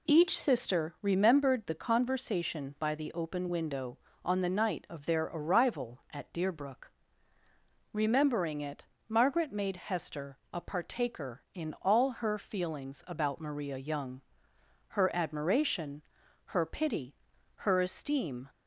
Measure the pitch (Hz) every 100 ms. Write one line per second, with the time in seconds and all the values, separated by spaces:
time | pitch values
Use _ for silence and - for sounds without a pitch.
0 | - 302 349 - - 247 - 175 156 _
1 | 202 190 208 277 269 254 - 160 - 233
2 | 247 262 - 180 170 156 139 143 151 151
3 | 151 170 165 180 180 175 160 135 127 123
4 | _ _ - 185 180 190 220 165 - 165
5 | 143 160 160 160 151 196 262 156 117 123
6 | _ 143 - 170 185 156 143 131 - _
7 | _ _ _ _ _ _ _ _ _ 208
8 | 214 247 294 233 170 147 143 143 - _
9 | _ 220 269 330 302 208 196 185 - 185
10 | - 147 139 135 _ 175 - 180 170 -
11 | 240 - 135 117 _ - 156 - 185 220
12 | 269 240 220 208 - 202 170 151 135 135
13 | - 160 143 - 156 147 143 135 135 151
14 | 131 131 _ _ _ _ _ _ _ -
15 | 185 - 160 151 156 247 302 - 147 147
16 | _ _ _ _ - 185 165 - 311 175
17 | 131 _ _ _ _ _ 214 185 180 -
18 | - 294 175 123 135 _